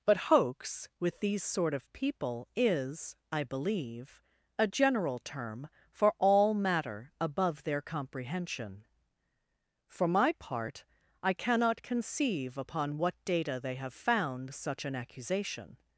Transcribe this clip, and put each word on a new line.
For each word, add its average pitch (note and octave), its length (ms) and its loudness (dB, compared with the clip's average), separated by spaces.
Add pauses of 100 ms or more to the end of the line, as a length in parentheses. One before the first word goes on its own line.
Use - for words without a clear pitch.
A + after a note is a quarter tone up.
But G#3 120 6
hoax, - 720 2 (100)
with F3 200 0
these G3+ 240 -2
sort E3 300 0
of - 200 -6
people, B2 600 -4
is, E3 600 0 (160)
I D3+ 120 -2
believe, C3+ 760 -6 (360)
a A3 100 4
general G3+ 520 2
term B2 500 -8 (220)
for G#3 280 4
all G3+ 360 6
matter D#3+ 680 -2
above E3 440 0
their D3 180 -2
comprehension. C3 1040 -6 (1040)
For - 200 0
my G#3 260 4
part, - 520 -8 (360)
I F#3+ 120 2
cannot A#3 500 0
conceive G3 760 -2
upon D3 420 -4
what F3 160 0 (100)
data D3+ 360 0
they B2+ 140 -4
have C3 180 -8
found C3+ 600 0
such - 300 -6
an C3+ 100 -4
accusation. B2 840 -6 (180)